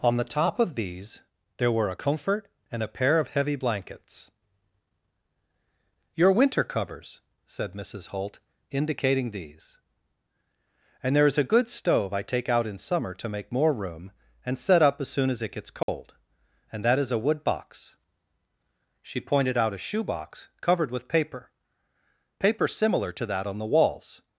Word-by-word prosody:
On 120 Hz, 0 st, +4 dB
the 120 Hz, -, -2 dB
top 160 Hz, +9 st, +1 dB
of 230 Hz, -9 st, +3 dB
these 100 Hz, -3 st, -7 dB, 0.4 s
there 120 Hz, -1 st, +3 dB
were 110 Hz, -3 st, +1 dB
a 95 Hz, -, -5 dB
comfort 155 Hz, -, -1 dB, 0.2 s
and 115 Hz, -2 st, -3 dB
a -, -, -10 dB
pair 140 Hz, +6 st, +4 dB
of 155 Hz, -, -1 dB
heavy 145 Hz, 0 st, 0 dB
blankets. 120 Hz, -8 st, -5 dB, 1.8 s
"Your 175 Hz, +4 st, +6 dB
winter 260 Hz, +7 st, +4 dB
covers," -, -, -6 dB, 0.3 s
said -, -, -6 dB
Missus 100 Hz, -1 st, -7 dB
Holt, 100 Hz, +1 st, -6 dB, 0.3 s
indicating 135 Hz, -3 st, 0 dB
these, 80 Hz, -6 st, -12 dB, 1.2 s
"and 130 Hz, +2 st, +1 dB
there 145 Hz, 0 st, +7 dB
is 145 Hz, 0 st, +4 dB
a 145 Hz, +7 st, 0 dB
good 235 Hz, +1 st, +5 dB
stove 170 Hz, -, +1 dB
I 100 Hz, 0 st, -2 dB
take 125 Hz, +2 st, -2 dB
out 120 Hz, -2 st, +3 dB
in 100 Hz, -2 st, -7 dB
summer 100 Hz, -, -2 dB
to 105 Hz, +4 st, -7 dB
make 105 Hz, +3 st, -7 dB
more 155 Hz, +5 st, +4 dB
room, 95 Hz, -, -7 dB, 0.3 s
and 130 Hz, 0 st, -2 dB
set 180 Hz, -3 st, +6 dB
up 140 Hz, -1 st, +5 dB
as 140 Hz, -, -2 dB
soon 135 Hz, -1 st, +1 dB
as 125 Hz, -3 st, -2 dB
it 110 Hz, -, -4 dB
gets -, -, -7 dB
cold, -, -, -5 dB, 0.6 s
and 110 Hz, -1 st, -6 dB
that 120 Hz, +3 st, +4 dB
is 130 Hz, -3 st, -1 dB
a 115 Hz, -1 st, 0 dB
wood 150 Hz, +2 st, 0 dB
box." -, -, -3 dB, 1.1 s
She -, -, -6 dB
pointed 135 Hz, -3 st, +1 dB
out 110 Hz, -3 st, +2 dB
a 95 Hz, -, -5 dB
shoe 215 Hz, +2 st, -1 dB
box -, -, -7 dB
covered 170 Hz, -6 st, +2 dB
with 125 Hz, 0 st, -5 dB
paper 150 Hz, -6 st, -1 dB, 0.9 s
paper 215 Hz, +3 st, +3 dB
similar 220 Hz, 0 st, +1 dB
to 120 Hz, -, -4 dB
that 100 Hz, -2 st, -3 dB
on 100 Hz, +1 st, -5 dB
the 110 Hz, 0 st, -5 dB
walls. -, -, +2 dB
125 Hz, 170 wpm, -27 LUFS, 105-150 Hz, 1.8 s, there